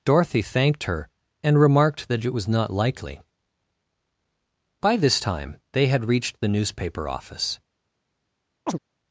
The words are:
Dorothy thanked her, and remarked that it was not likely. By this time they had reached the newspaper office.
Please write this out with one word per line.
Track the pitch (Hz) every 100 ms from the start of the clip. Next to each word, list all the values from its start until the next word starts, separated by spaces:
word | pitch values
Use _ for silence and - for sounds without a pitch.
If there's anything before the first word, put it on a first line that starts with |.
Dorothy | - 151 170 120
thanked | - 127 139 147
her, | - 82 78 _ _ _
and | 151 147
remarked | 147 143 151 147 -
that | 120 117
it |
was | 123 95
not | 113 107
likely. | 98 117 - 69 69 _ _ _ _ _ _ _ _ _ _ _ _ _ _ _ _
By | 196 233
this | 143 -
time | - 82 71 76 _
they | 127 135
had | 131 110
reached | 123 - _
the | 107
newspaper | 104 104 - 90 - 73
office. | 64 - 90 - - _ _ _ _ _ _ _ _ _ _ - 170 _ _ _